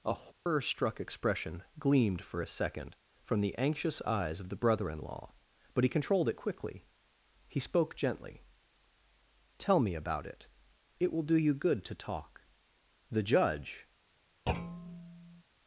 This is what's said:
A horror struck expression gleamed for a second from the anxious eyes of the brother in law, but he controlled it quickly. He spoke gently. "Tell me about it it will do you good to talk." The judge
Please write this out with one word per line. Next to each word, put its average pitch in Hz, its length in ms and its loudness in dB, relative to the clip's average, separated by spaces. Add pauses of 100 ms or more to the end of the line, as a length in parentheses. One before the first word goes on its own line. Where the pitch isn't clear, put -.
A 113 100 -2
horror - 480 -4
struck - 380 -2
expression 95 640 -4 (140)
gleamed 120 460 4
for - 180 -4
a - 80 -2
second - 480 -4 (260)
from 104 200 0
the 101 160 0
anxious 151 440 0
eyes 92 380 -2
of 92 80 -8
the - 80 -6
brother 107 340 2
in 78 120 -6
law, - 320 -10 (400)
but 127 100 4
he 127 60 4
controlled 160 400 2
it - 80 -4
quickly. - 480 -8 (640)
He - 120 -4
spoke 165 380 0
gently. - 480 -4 (1120)
"Tell 190 220 4
me 101 140 2
about 78 320 -2
it - 220 -14 (520)
it 175 120 2
will 165 120 -2
do 160 120 4
you 151 180 4
good 139 300 0
to - 100 -8
talk." - 520 -8 (640)
The 107 140 2
judge 104 640 0 (1800)